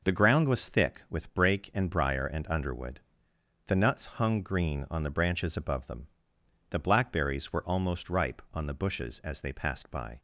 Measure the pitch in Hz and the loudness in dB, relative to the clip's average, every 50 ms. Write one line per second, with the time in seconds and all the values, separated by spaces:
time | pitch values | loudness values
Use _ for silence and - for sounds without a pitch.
0 | _ 98 92 95 104 110 127 156 160 135 127 123 - - - 117 85 67 - - | _ 0 4 6 6 6 6 6 4 4 2 2 0 2 4 2 2 2 0 -8
1 | - _ - 82 - - _ 92 90 92 98 98 - - - 98 95 87 90 87 | -14 _ -6 -6 -6 -4 _ 4 6 6 4 2 -2 -6 -2 -2 -2 0 2 2
2 | 71 67 67 65 67 - - 80 76 - 82 80 69 69 62 62 64 62 67 - | 2 2 0 0 -2 -4 -4 -6 -2 -2 -2 -2 -2 -4 -6 -6 -8 -10 -10 -12
3 | _ _ _ _ _ _ _ _ _ _ _ _ _ - - 95 87 80 - - | _ _ _ _ _ _ _ _ _ _ _ _ _ 0 2 4 4 4 2 0
4 | - - - - 117 110 110 107 92 - 98 90 87 78 73 69 69 - - 80 | -8 -10 -2 -2 0 0 0 0 -2 0 0 2 2 2 0 -2 -4 -4 -4 -2
5 | 76 73 71 - 85 87 87 - - 82 - 85 73 - 69 65 - - 64 60 | -2 -2 0 2 2 2 2 0 -2 -4 -4 -4 -4 -2 -4 -4 -4 -8 -12 -12
6 | 64 - _ _ _ _ _ _ _ _ _ _ _ _ - 85 - 92 101 117 | -12 -18 _ _ _ _ _ _ _ _ _ _ _ _ -6 -4 2 4 4 4
7 | 127 - - 82 71 69 69 69 - - - 85 - 92 90 92 92 90 87 - | 4 0 0 0 0 0 -2 -4 -6 -4 -4 -6 -2 -2 -2 0 0 -2 -2 -4
8 | - - 87 92 80 64 - - - _ - 78 76 73 71 - 95 98 - - | -4 -2 0 0 0 0 -4 -10 -18 _ -8 -6 -4 -4 -4 -2 -4 -4 -2 -4
9 | 65 57 - - - 78 73 - - 69 67 - - 73 65 - - - - 73 | -8 -8 -10 -10 -10 -8 -8 -6 -8 -8 -8 -4 -4 -4 -4 -6 -12 -10 -8 -8
10 | 57 57 58 - | -8 -8 -12 -14